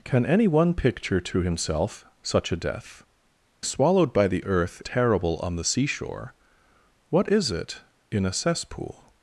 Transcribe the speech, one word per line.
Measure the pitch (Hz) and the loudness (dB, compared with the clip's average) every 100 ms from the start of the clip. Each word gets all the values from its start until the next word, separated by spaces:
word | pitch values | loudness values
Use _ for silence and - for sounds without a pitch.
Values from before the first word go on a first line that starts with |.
Can | - 131 | 0 0
any | 120 190 220 | 2 4 4
one | 151 170 | 4 4
picture | 175 131 - - 95 | 2 0 0 -2 -2
to | - 95 | 0 0
himself | 87 82 - 78 101 - - _ | 0 -2 -2 -2 -2 -4 -20 _
such | - 104 - | -2 -2 0
a | 87 | -4
death? | 85 - - - _ _ _ _ _ _ | -4 -6 -12 -20 _ _ _ _ _ _
Swallowed | - - 143 190 151 | -8 0 2 4 4
by | - 98 | 4 2
the | 92 | 0
earth | - 92 85 - | 0 0 0 -6
terrible | - 123 123 95 87 82 | -6 0 2 2 0 -2
on | 90 85 | -4 -4
the | |
seashore, | 82 - 143 - - - 117 _ _ _ _ _ _ _ _ | -2 -2 -2 -4 -8 -10 -12 _ _ _ _ _ _ _ _
what | 165 214 | 0 4
is | 214 170 | 2 2
it | 85 - - _ _ _ | -4 -6 -14 _ _ _
in | 107 | -2
a | 95 | -2
cesspool? | - 165 165 - - - - _ _ | -2 -2 -4 -6 -10 -12 -14 _ _